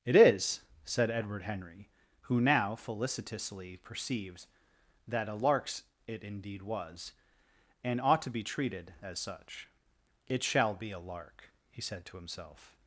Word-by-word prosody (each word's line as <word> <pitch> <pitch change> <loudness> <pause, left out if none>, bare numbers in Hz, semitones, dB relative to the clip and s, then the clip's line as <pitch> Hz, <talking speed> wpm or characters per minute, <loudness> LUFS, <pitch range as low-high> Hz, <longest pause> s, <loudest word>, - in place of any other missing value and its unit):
"It - - +2
is," - - +10 0.2
said 115 - +2
Edward 105 -4 -3
Henry, 95 -1 -8 0.3
who 120 -1 +2
now 125 -6 +5
felicitously 110 -5 -5
perceived 100 -4 -6 0.6
that 110 -2 -1
a 105 - -5
larks 135 +4 +2 0.2
it 110 -1 -8
indeed 100 -1 -9
was, 90 -5 -7 0.7
and 125 0 0
ought 150 +5 +6
to 130 - -5
be 115 -3 -4
treated 95 - -4
as - - -6
such. - - -8 0.6
"It 130 -1 0
shall 110 -2 +4
be 105 +2 -8
a 90 - -8
lark!" 85 -1 -13 0.2
he - - -14
said 85 - -6
to 95 - -13
himself. 85 -2 -12
105 Hz, 145 wpm, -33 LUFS, 95-120 Hz, 0.7 s, is